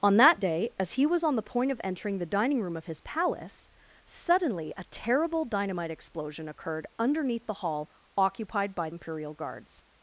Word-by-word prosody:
on 205 0 +7
that 305 +8 +10
day, 185 +3 +1
as 185 -2 0
he 265 +2 +4
was 340 +2 +3
on 305 -4 +4
the 220 - 0
point 245 +5 +1
of 260 - -3
entering 195 +2 -2
the 175 - -3
dining 225 - +2
room 175 -4 -4
of 165 +1 -8
his 160 -2 -6
palace, 345 +3 -2 0.4
suddenly 280 - +2
a 195 - -8
terrible 320 +7 +1
dynamite 195 -6 -2
explosion 155 -1 -6
occurred 155 +1 -6
underneath 245 -1 +1
the 215 - -3
hall 155 -5 -3 0.3
occupied 200 +1 +1
by 170 -4 -2
Imperial 160 -2 -7
Guards. 155 +1 -6
200 Hz, 180 wpm, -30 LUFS, 165-250 Hz, 0.4 s, that